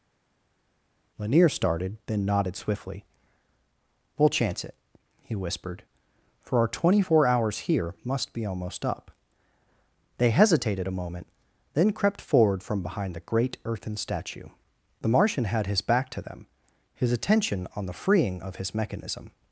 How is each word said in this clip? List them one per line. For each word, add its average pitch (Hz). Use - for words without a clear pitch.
Lanier 127
started, 90
then 101
nodded 98
swiftly. 98
"We'll 151
chance -
it," -
he -
whispered. 90
"For -
our 117
twenty 196
four 160
hours 120
here 90
must 127
be 113
almost 92
up." -
They 120
hesitated 117
a 92
moment, 87
then 190
crept -
forward 104
from 101
behind 92
the 82
great 120
earthen 107
statue. -
The 107
Martian 135
had 104
his 98
back 123
to -
them, -
his 120
attention 123
on 98
the 90
freeing 120
of 95
his -
mechanism. -